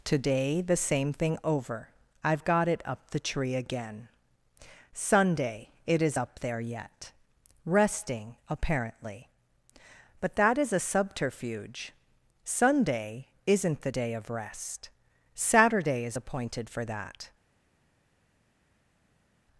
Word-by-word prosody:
Today 140 +2 +1
the 180 -1 +2
same 145 -3 +1
thing 160 +2 0
over. 130 -8 -2 0.3
I've 155 -1 +1
got 170 0 +3
it 165 -2 +1
up 130 -1 -8
the 150 - -2
tree 135 -3 -2
again. 120 -3 -6 0.9
SUNDAY. 155 - +2 0.2
It 165 0 +3
is 155 -4 +2
up 125 -2 -4
there 120 -3 -4
yet. 115 -2 -10 0.5
Resting, 150 - +1
apparently. 115 - -4 0.9
But 185 -2 -3
that 215 +4 +6
is 295 -5 +1
a 185 - +3
subterfuge: 130 - -3 0.5
Sunday 135 - +2 0.2
isn't 185 -7 +2
the 135 - -2
day 125 -3 -2
of 115 -1 -8
rest; 115 -3 -8 0.4
Saturday 205 - +5
is 120 +1 -5
appointed 120 -1 -6
for 120 - -6
that. 105 -4 -9
135 Hz, 110 wpm, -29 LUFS, 115-170 Hz, 0.9 s, that